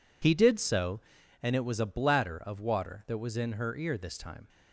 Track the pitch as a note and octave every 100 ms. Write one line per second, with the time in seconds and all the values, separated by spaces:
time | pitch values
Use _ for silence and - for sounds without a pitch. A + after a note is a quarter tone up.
0 | _ _ D#3 D#3+ A#3 A3 - G#2 F2+ G#2
1 | _ - _ _ A#2+ C3 A#2+ A2 G#2+ A#2
2 | C#3 C#3+ G2 D#2+ - G#2 A2 G#2 - G#2
3 | - A2+ A#2+ A2 A#2 G#2+ A#2 A#2+ E3 A#2
4 | F2+ - - - - _ _